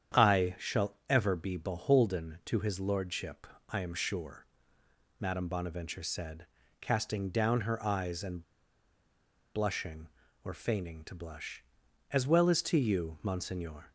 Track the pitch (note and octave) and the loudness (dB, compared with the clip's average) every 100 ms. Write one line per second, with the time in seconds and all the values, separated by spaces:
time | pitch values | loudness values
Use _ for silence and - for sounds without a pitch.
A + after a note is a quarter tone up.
0 | _ - G#2+ G2 F2+ - - A#2+ G2+ - | _ 6 8 8 2 -2 -2 0 0 -4
1 | - C3+ G2+ F2+ F#2+ F2+ F2 F2+ - C#3 | 2 2 4 -2 -2 -4 -4 -6 4 6
2 | A2 F2+ E2 E2 - A2 G#2 F#2 F#2+ G2+ | 6 0 -4 -12 -2 0 0 -2 0 0
3 | F#2 - E2+ D2 - - - G#2 F2+ E2 | -2 -6 -8 -10 -18 -20 -6 -4 -4 -4
4 | - F#2 D2+ - _ _ _ _ _ _ | -4 -4 -6 -14 _ _ _ _ _ _
5 | _ _ F#2+ F#2 F2 F2+ F2+ E2+ E2 - | _ _ -2 -2 -2 -2 -4 -6 -8 -8
6 | E2+ - E2 D#2+ - _ _ _ - A2+ | -8 -6 -8 -10 -16 _ _ _ -2 -2
7 | - G#2 G2 A2 A2 A#2+ G#2 A2+ G#2 G2 | -2 -4 0 2 2 2 0 -2 0 0
8 | F2+ F2 F#2+ F2 - _ _ _ _ _ | -2 -4 -6 -6 -10 _ _ _ _ _
9 | _ _ _ _ _ G#2+ G#2 - E2+ D#2+ | _ _ _ _ _ -2 0 -2 -6 -10
10 | D#2+ _ _ _ - E2+ - G#2+ E2+ D#2+ | -14 _ _ _ -12 -6 -2 -2 -2 -8
11 | D#2 F2 E2 D#2 - - _ _ _ _ | -12 -10 -10 -10 -12 -14 _ _ _ _
12 | _ C3+ B2+ E3 F3 E3+ - D#3 A#2 F#2+ | _ -2 4 6 6 4 2 2 4 2
13 | D#2+ D#2 G2+ F#2 - F2+ E2 D2+ - | 0 -4 -2 -2 -2 -4 -6 -8 -14